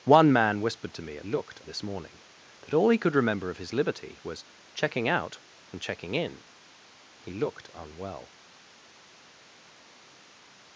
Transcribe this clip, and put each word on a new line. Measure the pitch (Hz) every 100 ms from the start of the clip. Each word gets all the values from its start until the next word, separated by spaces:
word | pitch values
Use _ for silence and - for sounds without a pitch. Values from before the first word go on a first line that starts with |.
One | - 151 156
man | 127 110 104
whispered | 113 - 90
to | -
me | 80 73
at |
looked | 92 139 - -
this | - -
morning | 104 98 76 - - - - -
that | -
all | 151 214
he | 226
could | 175
remember | 147 113 104 92
of | 85
his | 87
liberty | 113 147 - - -
was | 85 80 - - -
checking | - 151 131 117
out | 139 80 - - - -
and | 92
checking | - 98 85
in. | 131 160 67 - - - - - - - -
He | -
looked | 92 135 - -
unwell. | 85 80 80 95 76 58 - - - - - - - - - - - - - - - - - - 135 - - - - -